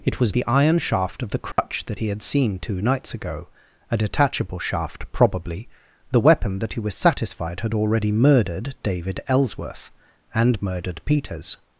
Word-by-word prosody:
It - - -2
was 120 -5 +2
the 125 - -1
iron 140 +7 +4
shaft 95 - -1
of 115 - -6
the - - -1
crutch - - -3
that - - -7
he 110 - -3
had 105 +1 -5
seen 115 -10 +3
two 90 +2 -5
nights 130 +4 +1
ago, - - -8 0.4
a - - +1
detachable 110 -4 0
shaft - - -5
probably, 90 +3 0 0.4
the - - +5
weapon 95 -1 +4
that 110 - -4
he 120 - -4
was 105 -5 +2
satisfied 85 +2 +2
had 115 +2 -3
already 105 0 +1
murdered 120 - +3
David 95 -1 -4
Ellsworth, 130 -3 -1 0.4
and 115 -2 +2
murdered 90 -3 -5
Peters. 150 -1 -2
110 Hz, 170 wpm, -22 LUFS, 95-125 Hz, 0.4 s, the